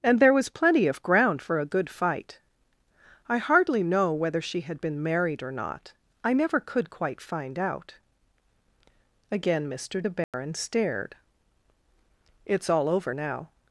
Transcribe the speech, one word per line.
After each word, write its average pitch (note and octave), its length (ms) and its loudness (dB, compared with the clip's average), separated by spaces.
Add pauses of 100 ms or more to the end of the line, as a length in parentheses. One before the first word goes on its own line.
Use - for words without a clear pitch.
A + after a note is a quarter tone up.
"And A#3+ 160 4
there C4 140 8
was C4+ 160 2
plenty D#4+ 380 4
of C3+ 160 -2
ground F#3 400 2
for E3 160 0
a D3 60 -2
good F3+ 240 -2
fight. - 500 -4 (880)
I A#3+ 100 0
hardly D4 460 4
know F3+ 300 2
whether D#3+ 280 0
she F3 200 -6
had D#3 200 -10
been D3+ 220 -4
married E3 400 -2
or C3 80 -10
not. A2 420 -10 (300)
I A#3 100 2
never D4+ 260 2
could - 300 -4
quite C#3+ 320 -6
find C#3 380 -8
out." F3+ 360 -6 (1300)
Again E3+ 400 -2
Mister - 320 -8
De F3+ 100 -4
Baron D#3+ 460 -6
stared. E3 600 -4 (1300)
"It's G3 240 -2
all D#3 200 2
over F3 240 -2
now." C#3+ 380 -6 (220)